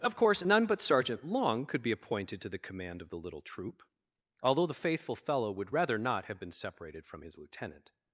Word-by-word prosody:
Of 245 -3 +1
course 205 -5 +5
none 205 +5 +6
but 215 -2 +1
Sergeant 130 0 +3
Long 175 - +1
could 150 -4 -3
be 115 - +1
appointed 100 -3 -4
to - - -7
the - - -7
command 90 -2 -10
of 80 - -15
the - - -9
little 90 +1 -11
troop, - - -11 0.6
although 135 +7 +4
the 150 - -3
faithful 160 +3 -2
fellow 130 -8 -1
would 100 +1 -6
rather 175 -10 +3
not 125 +4 -1
have 105 -3 -8
been 90 -2 -12
separated 80 -1 -10
from - - -16
his - - -16
Lieutenant. - - -13
130 Hz, 215 wpm, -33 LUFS, -, 0.6 s, none